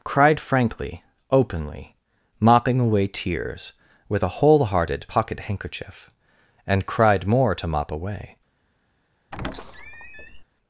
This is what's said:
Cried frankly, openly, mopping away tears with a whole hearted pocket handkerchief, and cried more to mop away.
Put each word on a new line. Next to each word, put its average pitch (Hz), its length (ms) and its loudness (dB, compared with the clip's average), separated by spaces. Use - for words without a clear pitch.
Cried 147 360 4
frankly, 98 640 -2
openly, 82 640 0
mopping 120 400 6
away 107 280 4
tears - 680 -6
with 101 160 -2
a 92 120 -2
whole 147 300 4
hearted 85 420 -2
pocket - 340 -2
handkerchief, - 720 -10
and 98 200 0
cried 101 400 2
more 113 280 2
to 85 140 -6
mop 76 240 -4
away. 90 440 -10